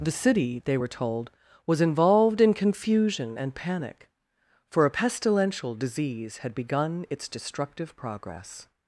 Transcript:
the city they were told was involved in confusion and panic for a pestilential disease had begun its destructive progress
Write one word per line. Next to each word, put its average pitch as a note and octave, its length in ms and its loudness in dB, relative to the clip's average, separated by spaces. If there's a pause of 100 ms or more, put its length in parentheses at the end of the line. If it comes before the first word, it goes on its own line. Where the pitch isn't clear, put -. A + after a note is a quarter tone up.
the D3+ 80 -2
city D3 560 2
they C3+ 140 0
were B2 100 -2
told A#2 420 -4 (380)
was D#3+ 140 2
involved G3 600 4
in A3 140 8
confusion G3+ 800 0
and C3 220 -6
panic E3+ 540 -8 (580)
for D#3+ 160 4
a C#3+ 60 4
pestilential G3 880 0
disease A#2+ 640 -6
had A2+ 180 -8
begun D3+ 560 -4
its - 160 -8
destructive - 680 -8
progress G2 720 -12 (200)